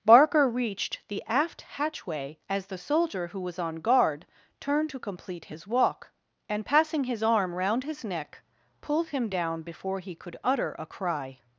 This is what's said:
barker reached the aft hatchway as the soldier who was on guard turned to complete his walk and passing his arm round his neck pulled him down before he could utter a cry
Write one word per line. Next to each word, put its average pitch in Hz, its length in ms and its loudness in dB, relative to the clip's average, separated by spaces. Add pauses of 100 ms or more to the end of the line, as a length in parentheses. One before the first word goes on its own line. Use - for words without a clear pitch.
barker 277 460 8
reached 233 600 -4
the 202 180 -4
aft 294 340 -2
hatchway 160 760 -6 (100)
as 196 180 -2
the 190 100 -6
soldier 285 500 0
who 190 120 -8
was 180 200 -4
on 165 180 -2
guard 170 480 2 (340)
turned 294 300 0
to 269 100 -8
complete 180 460 -8
his 160 220 -12
walk 220 440 0 (380)
and 214 160 -2
passing 302 400 2
his 240 180 -4
arm 208 320 2
round 202 300 0
his 285 200 -8
neck 185 380 -6 (380)
pulled 320 280 -2
him 247 200 -2
down 165 340 -2
before 185 380 -6
he 170 160 -8
could - 280 -12
utter 240 340 0
a 160 80 -6
cry 147 540 -4 (180)